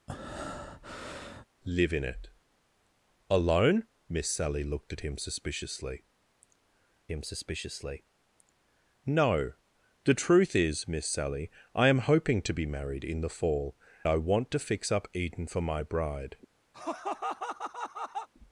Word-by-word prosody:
"Live 90 -2 +2
in 75 - +1
it." 65 -1 -7 1.0
"Alone?" 95 - +6 0.2
Miss 80 -3 -1
Sally 75 0 0
looked 75 0 -6
at - - -8
him 75 -3 -5
suspiciously 65 0 -5 1.1
him 75 -3 -5
suspiciously. 70 0 -7 1.0
"No. 140 -4 +4 0.5
The 140 - +7
truth 175 +8 +6
is, 80 -2 +2
Miss 80 -3 -3
Sally, 70 +3 -2 0.2
I 125 - +6
am 135 -1 +8
hoping 150 - +4
to - - -1
be 85 -1 -1
married 70 -2 -5
in 80 -1 -3
the 80 0 -2
fall 70 -2 -1 0.3
I 80 0 +5
want 100 +10 +2
to 150 - +2
fix 110 -7 -2
up 100 -1 +2
Eden 90 -1 -3
for 85 - -3
my 80 -2 -1
bride." 75 -4 -4
80 Hz, 115 wpm, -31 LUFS, 75-105 Hz, 1.1 s, am